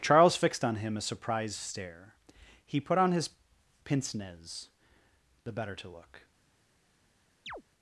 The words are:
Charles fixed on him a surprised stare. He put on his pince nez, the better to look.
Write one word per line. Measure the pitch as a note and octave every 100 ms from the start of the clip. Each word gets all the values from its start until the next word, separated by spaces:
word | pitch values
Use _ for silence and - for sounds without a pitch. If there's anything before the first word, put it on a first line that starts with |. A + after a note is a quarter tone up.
Charles | - D3+ F3
fixed | - E3+ -
on | B2 G#2+
him | A2 G#2+
a |
surprised | - A2 - A2+ A2 G#2
stare. | - - F#2 E2 G2 _ - - - -
He | _ D3
put | - F3
on | F#3
his | F3 - _ _ _ _ _
pince | - C#3 -
nez, | G#2+ F#2+ E2+ E2 - - _ _ _ _ _ _ _
the | -
better | G#2+ G#2
to | F#2+ F#2
look. | E2+ - - - _ _ _ _ _ _ _ _ _ _ _ - - _ _